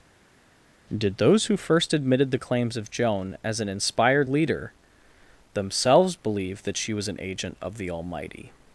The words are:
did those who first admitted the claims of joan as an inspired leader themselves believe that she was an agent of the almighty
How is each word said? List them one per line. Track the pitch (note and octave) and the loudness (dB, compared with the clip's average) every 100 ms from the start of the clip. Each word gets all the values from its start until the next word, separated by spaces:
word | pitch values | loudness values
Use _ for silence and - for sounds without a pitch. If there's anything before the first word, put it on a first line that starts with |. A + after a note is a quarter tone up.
| _ _ _ _ _ _ _ _ - G#2+ | _ _ _ _ _ _ _ _ -8 -2
did | G#2 G2 | -2 4
those | A2 G#3+ - | 4 4 4
who | G3+ | -2
first | - E3 - | 2 2 4
admitted | D#3 C3 B2+ C3+ | 0 2 2 2
the | B2 | 0
claims | - B2 A#2+ A2+ | 0 0 0 -4
of | G#2+ | -8
joan | - A#2+ G2+ F#2+ - | -2 0 0 -4 -6
as | A2 A2 | -6 -4
an | G#2 | -4
inspired | G2 - - A#2 C#3 C3 | -2 -4 2 4 4 2
leader | C#3+ D#3+ E2+ - _ _ _ _ _ - - _ | 0 0 -2 -6 _ _ _ _ _ -20 -20 _
themselves | G#2 G2 - B2+ D3 F#3 F3 | -6 -4 0 6 6 6 0
believe | A2 G2+ F#2 G2 | -4 -2 -4 -6
that | - G2 | -8 -6
she | - | -4
was | G#2 G2+ | -4 -6
an | - | -8
agent | F#2+ F#2 F#2 - | -8 -8 -8 -8
of | F#2+ A2 | -10 -8
the | F2+ | -8
almighty | E2+ F2 D#2+ D2 - - - _ | -8 -8 -8 -10 -14 -20 -20 _